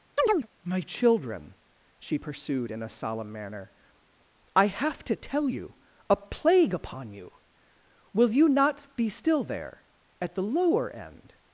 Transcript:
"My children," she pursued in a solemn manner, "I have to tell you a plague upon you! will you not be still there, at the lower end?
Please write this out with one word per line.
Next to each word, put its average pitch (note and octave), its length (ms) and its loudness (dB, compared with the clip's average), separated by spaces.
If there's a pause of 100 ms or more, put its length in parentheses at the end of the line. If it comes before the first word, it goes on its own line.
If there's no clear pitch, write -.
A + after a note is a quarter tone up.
(640)
"My F#3 140 -2
children," C3+ 760 0 (440)
she - 180 -4
pursued C#3 560 -6
in A2 120 -6
a A2+ 60 -8
solemn A2 420 -6
manner, G#2 400 -12 (840)
"I G3 120 6
have C#4 380 -4
to - 100 0
tell D4 340 -2
you A2+ 280 -6 (340)
a G3 80 6
plague D#4+ 560 2
upon B2 400 -10
you! G2 180 -14 (800)
will A3 200 4
you D4 180 6
not C#4 480 0
be A3+ 100 0
still D4 380 0
there, E2 400 -8 (340)
at F3+ 160 -6
the F#3+ 80 -2
lower A#3+ 460 0
end? - 460 -16 (180)